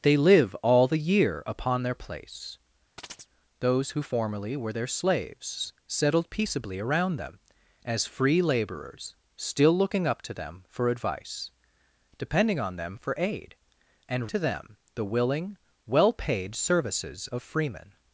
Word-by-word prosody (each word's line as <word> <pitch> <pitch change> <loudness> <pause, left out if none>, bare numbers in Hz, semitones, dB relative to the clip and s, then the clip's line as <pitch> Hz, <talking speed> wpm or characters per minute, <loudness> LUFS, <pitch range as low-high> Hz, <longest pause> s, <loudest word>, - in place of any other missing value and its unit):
They 145 0 +7
live 145 - +7
all 125 +2 +7
the 160 - +1
year 185 +6 +2
upon 125 0 -2
their 125 0 -1
place; - - -12 1.0
those 125 +2 +2
who 150 -1 -3
formerly 110 -2 -3
were 110 -5 -5
their 115 +1 -3
slaves 180 +4 -2
settled 165 +3 +1
peaceably 135 - -3
around 155 - 0
them - - -10 0.5
as 115 -2 0
free 140 +7 +3
laborers, 125 - -3 0.2
still 155 +4 +4
looking 195 -2 +1
up - - -1
to - - -8
them 85 +5 -11
for 120 -1 -1
advice, 120 -1 -4 0.7
depending 205 +1 +1
on 95 -7 -4
them 85 +3 -7
for - - -4
aid, - - -3 0.5
and 125 -3 -3
to - - -1
them 110 -2 -4 0.2
the 110 - -4
willing, 135 - -1 0.3
well 215 - +6
paid 105 - -4
services 175 +7 0
of 125 0 -7
freemen. 125 - -5
130 Hz, 140 wpm, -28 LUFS, 115-160 Hz, 1.0 s, They